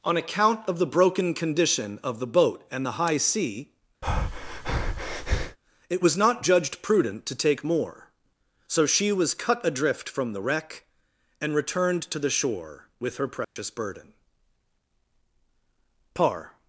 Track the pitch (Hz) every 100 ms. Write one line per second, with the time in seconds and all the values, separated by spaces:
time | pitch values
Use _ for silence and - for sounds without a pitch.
0 | 175 170 165 196 214 226 - 170 170 160
1 | 185 190 180 160 165 151 165 - 107 104
2 | 131 113 127 170 143 90 - 131 131 110
3 | 170 151 - 220 147 101 143 _ _ _
4 | - - - - - - - - - -
5 | - - - - - - _ _ _ 180
6 | 180 156 202 - 131 180 151 - - 208
7 | 117 107 - 131 156 139 147 165 95 -
8 | - _ _ _ _ _ _ - 147 -
9 | 208 196 160 - - 240 175 131 147 123
10 | - - 120 101 107 156 - - _ _
11 | _ _ _ _ 156 151 143 185 180 175
12 | - 151 143 - 139 98 80 69 _ _
13 | 120 - 135 - 113 - 104 - 107 80
14 | 80 _ _ _ _ _ _ _ _ _
15 | _ _ _ _ _ _ _ _ _ _
16 | _ - 151 90 - _